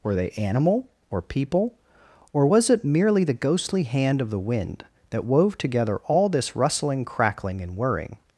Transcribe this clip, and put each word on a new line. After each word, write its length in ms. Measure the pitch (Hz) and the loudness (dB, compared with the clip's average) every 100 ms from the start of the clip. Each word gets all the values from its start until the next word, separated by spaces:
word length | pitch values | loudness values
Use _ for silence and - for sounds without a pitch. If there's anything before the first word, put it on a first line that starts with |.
Were 120 | 107 | 0
they 140 | 95 92 | -2 -2
animal, 560 | - 104 117 160 220 262 _ _ | -4 -2 2 2 0 -4 _ _
or 120 | 95 | -8
people, 540 | - 135 135 180 233 _ _ _ _ _ _ | -4 -6 -2 0 -2 _ _ _ _ _ _
or 140 | 143 | 0
was 240 | 139 214 233 | 4 4 4
it 160 | 226 | 2
merely 400 | 143 151 214 202 | 4 2 4 2
the 80 | 165 | 2
ghostly 500 | 117 - 175 - 190 | 0 0 0 0 -2
hand 380 | 131 135 135 139 | 0 0 2 0
of 100 | 113 | -2
the 80 | 104 | -4
wind 460 | 101 120 87 - - _ _ | -2 -2 -4 -8 -16 _ _
that 140 | 113 | -6
wove 320 | 113 139 202 - | 2 2 2 0
together 400 | 143 120 110 98 - | -2 0 0 -2 0
all 220 | 156 202 | 0 2
this 260 | 151 - | 0 -2
rustling 480 | 120 139 - 147 135 | -2 0 0 -4 -4
crackling 580 | 120 - 110 - 98 92 | -4 0 0 0 -8 -8
and 140 | 90 | -8
whirring? 440 | 92 131 90 80 - _ | -4 -2 -2 -6 -14 _